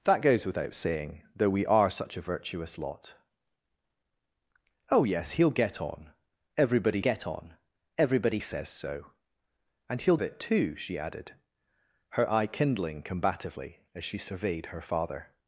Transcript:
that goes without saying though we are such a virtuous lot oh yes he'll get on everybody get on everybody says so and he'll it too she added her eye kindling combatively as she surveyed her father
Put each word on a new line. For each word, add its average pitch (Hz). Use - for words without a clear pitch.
that 190
goes 135
without 87
saying 78
though 104
we 98
are 104
such -
a 87
virtuous 82
lot -
oh 226
yes 87
he'll 165
get 113
on 78
everybody 113
get 110
on 82
everybody 120
says 76
so 71
and 120
he'll 175
it 87
too 131
she 85
added 76
her 120
eye 107
kindling 95
combatively 85
as 87
she -
surveyed 90
her 82
father 80